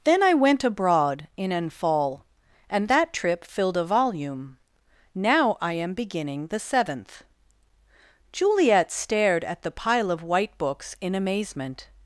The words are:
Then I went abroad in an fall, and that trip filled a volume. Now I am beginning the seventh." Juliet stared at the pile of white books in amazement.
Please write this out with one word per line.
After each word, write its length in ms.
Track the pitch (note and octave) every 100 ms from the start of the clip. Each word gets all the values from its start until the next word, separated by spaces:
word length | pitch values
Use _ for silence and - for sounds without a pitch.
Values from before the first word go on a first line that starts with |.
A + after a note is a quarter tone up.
Then 200 | D4+ F4+
I 100 | F#4+
went 300 | D#4+ C4+ C#4
abroad 640 | B3+ G3+ F#3 E3+ C#3+ C#3 D3+ -
in 140 | F#3+
an 180 | F3 E3
fall, 560 | - E3+ D3+ C#3 C3+ _ _ _ _ _
and 180 | G3+ G#3
that 260 | C4+ D#4+
trip 320 | - F3 F3
filled 320 | - - F#3+ F3+
a 80 |
volume. 720 | E3+ G#3+ B3+ F3 C#3+ C3+ C3+ C3+ _ _ _ _ _
Now 440 | F#3 G#3 D#4 B3+ -
I 120 | E3+
am 200 | E3+ E3+
beginning 540 | F#3 A3 E3+ D3 C#3+ D#3
the 120 | G#3+
seventh." 640 | - C4 F#3 C3 F#2 - _ _ _ _ _ _ _ _ _ _ _
Juliet 600 | - G4 G#4 C#4+ G3 E3
stared 520 | - - G#3+ G#3 E3+
at 180 | - E3+
the 100 | D#3+
pile 380 | - A3+ A#3+ G3+
of 140 | E3
white 340 | E3 F3+ G#3+ _
books 380 | C#3+ C#3+ - -
in 120 | F3+
amazement. 760 | F#3+ F#3+ G3 G#3+ C#3+ C3 C3 - -